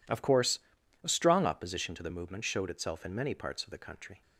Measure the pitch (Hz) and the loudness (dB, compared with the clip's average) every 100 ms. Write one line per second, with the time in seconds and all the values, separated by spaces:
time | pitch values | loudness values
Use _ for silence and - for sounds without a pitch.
0 | - 113 - 131 120 - _ _ _ _ | -4 -2 4 6 4 -2 _ _ _ _
1 | - - 170 180 127 78 87 90 - 82 | -2 4 6 6 4 0 -4 -4 -4 -4
2 | 82 87 87 92 - 107 95 - - 82 | -6 -6 -6 -6 -2 -2 -2 -4 -4 -4
3 | 90 101 143 - 71 - - - - 80 | -4 -4 -2 -2 -4 -6 -8 -10 -12 -12
4 | - 95 _ | -14 -16 _